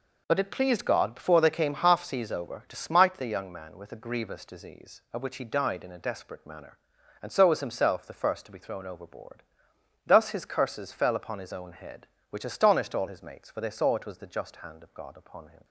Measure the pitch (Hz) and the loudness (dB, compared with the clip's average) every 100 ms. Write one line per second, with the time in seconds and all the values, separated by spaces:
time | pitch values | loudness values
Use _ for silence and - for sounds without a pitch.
0 | _ _ _ 170 196 - 269 240 - 92 | _ _ _ 0 0 0 2 2 4 4
1 | 104 117 - 170 156 160 151 143 175 170 | 2 -2 4 6 6 4 -2 4 6 4
2 | - 127 107 92 85 - - - - 165 | 2 -4 -2 -4 -6 -10 -12 -12 2 6
3 | 185 - 123 104 95 87 78 87 101 113 | 6 4 -2 -2 -4 -12 -14 -14 -12 -12
4 | 117 120 101 90 - 90 92 50 - - | -4 -4 -4 -8 -10 -14 -14 -16 -18 -20
5 | _ 123 131 - 117 139 135 92 90 90 | _ -8 -6 -8 -2 0 0 -4 -8 -8
6 | 123 117 - 80 - 78 71 - _ _ | -6 -8 -12 -14 -12 -14 -14 -20 _ _
7 | _ _ 104 - 185 151 127 - 123 92 | _ _ -6 4 4 4 -4 0 0 0
8 | - 101 113 - - 95 - 101 95 87 | -6 -4 -2 -4 -10 -18 -10 -10 -8 -12
9 | 85 64 50 - _ _ _ _ _ _ | -14 -16 -18 -20 _ _ _ _ _ _
10 | - 202 220 190 - - 135 - 101 - | 6 6 6 -8 -4 0 0 -2 -12 0
11 | 131 113 - 101 92 95 90 87 82 60 | 0 0 -4 -8 -6 -8 -10 -12 -14 -14
12 | - _ _ - 127 - 214 160 110 113 | -20 _ _ -8 -8 4 6 6 0 -2
13 | 95 92 80 71 - - 107 - 147 113 | -4 -6 -14 -16 -12 -6 -6 0 2 2
14 | 110 92 95 110 98 - 85 80 80 - | -4 -12 -8 -8 -8 -12 -14 -14 -18 -14
15 | 71 - _ 85 78 80 _ | -14 -14 _ -16 -16 -20 _